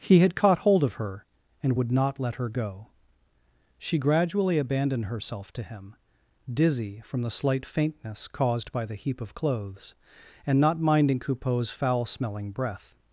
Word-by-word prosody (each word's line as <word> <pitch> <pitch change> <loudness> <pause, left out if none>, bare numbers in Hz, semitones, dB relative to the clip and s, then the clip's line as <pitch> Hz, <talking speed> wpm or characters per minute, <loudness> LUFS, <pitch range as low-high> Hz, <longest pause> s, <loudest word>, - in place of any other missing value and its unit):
He 185 -2 +9
had 185 0 +5
caught 190 -5 +5
hold 200 -5 +5
of 135 - +1
her 100 -2 -7 0.4
and 130 -3 +1
would 125 -1 0
not 135 +1 +1
let 120 -3 -2
her 125 -2 -4
go. 105 -3 -6 0.9
She 165 - -1
gradually 170 +5 +2
abandoned 135 -4 0
herself 100 -3 -7
to 120 - -6
him, 105 -2 -14 0.5
dizzy 120 -8 +1
from 125 +2 -4
the 120 - -3
slight 130 +3 0
faintness 150 -9 -4
caused 120 -5 -1
by 120 -2 -3
the 110 0 -8
heap 125 +4 -5
of 105 -3 -9
clothes 105 -11 -4 0.5
and 140 0 +4
not 155 +2 +4
minding 150 -4 +4
Coupeau's 125 -3 -2
foul 125 -3 0
smelling 105 -4 -6
breath. 110 -3 -6
125 Hz, 165 wpm, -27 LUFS, 110-145 Hz, 0.9 s, He